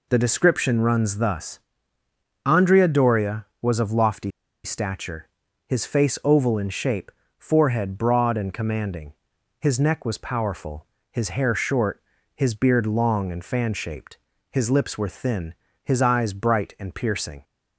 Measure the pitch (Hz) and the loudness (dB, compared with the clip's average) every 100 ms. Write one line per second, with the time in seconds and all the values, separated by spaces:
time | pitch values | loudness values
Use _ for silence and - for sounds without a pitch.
0 | _ 123 120 - 175 160 - 117 117 117 | _ 2 2 4 2 4 0 2 2 2
1 | 107 101 110 82 - - _ _ _ _ | 0 0 -2 -2 -8 -16 _ _ _ _
2 | _ _ _ _ 135 165 180 190 180 143 | _ _ _ _ 0 2 6 6 6 4
3 | 127 113 104 107 - _ 120 113 107 113 | 4 4 0 -4 -10 _ 0 0 0 2
4 | 110 - 101 - _ _ - - 101 95 | 2 0 -8 -10 _ _ -12 -6 -6 -6
5 | - 80 - _ _ _ _ 127 - 143 | -10 -12 -14 _ _ _ _ -4 -2 0
6 | 143 - 143 151 123 110 101 - 139 101 | 0 0 2 4 4 0 -2 -4 -4 -4
7 | - _ _ _ - 156 147 120 98 98 | -6 _ _ _ 0 2 2 0 -4 -2
8 | 113 120 120 110 98 - 110 110 104 85 | 0 2 0 -2 -4 -4 -4 -2 -4 -8
9 | 73 - _ _ _ _ 147 123 147 160 | -12 -18 _ _ _ _ -2 2 0 0
10 | 117 - - 120 107 - 80 76 _ _ | -4 -6 -6 -4 -2 -4 -10 -12 _ _
11 | _ - 104 87 131 110 - 135 101 - | _ -6 -4 0 0 0 -2 0 0 -4
12 | _ _ _ - 131 107 131 123 107 110 | _ _ _ -4 -2 2 2 2 2 0
13 | 117 107 95 87 - 127 117 101 - 71 | 0 0 -2 -6 -4 -4 -2 -4 -8 -10
14 | - - _ _ _ 139 113 139 - - | -12 -20 _ _ _ -2 2 0 0 -4
15 | 101 - 127 107 82 - _ _ - 127 | -4 -4 -4 -4 -6 -12 _ _ -2 0
16 | 127 123 110 98 117 113 98 - 95 - | 2 2 0 -2 0 0 -2 -8 -10 -4
17 | 117 101 - 71 _ _ _ | -4 -2 -6 -10 _ _ _